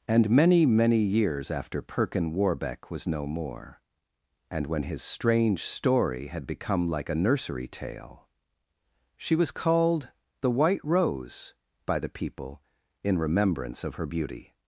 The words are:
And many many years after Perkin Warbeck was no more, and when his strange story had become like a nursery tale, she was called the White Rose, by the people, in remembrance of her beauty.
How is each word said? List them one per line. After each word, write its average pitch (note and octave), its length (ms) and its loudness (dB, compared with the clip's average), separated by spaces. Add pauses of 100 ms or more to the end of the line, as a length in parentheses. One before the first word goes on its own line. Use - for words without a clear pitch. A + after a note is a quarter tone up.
And A2+ 220 4
many E3 360 6
many A#2 320 4
years G2 540 0
after D2 300 -4
Perkin F2+ 520 -2
Warbeck D#2+ 580 -2
was E2 160 -6
no D#2 200 -2
more, B1+ 520 -8 (720)
and D#2 180 -2
when D2+ 160 -2
his D2 200 -6
strange A2+ 600 0
story D2+ 640 -2
had D2+ 200 -8
become F2 420 -2
like D2+ 180 -2
a D#2+ 80 -2
nursery E2 520 0
tale, A1+ 600 -12 (880)
she - 200 0
was D#3+ 160 2
called E3 580 2 (320)
the B2+ 100 2
White D3+ 320 2
Rose, A2+ 680 -2 (320)
by E2 140 0
the D2 100 -4
people, C#2+ 520 -8 (420)
in G2 160 2
remembrance D#2+ 640 0
of D2+ 120 -6
her E2 120 -4
beauty. D2 500 -6 (120)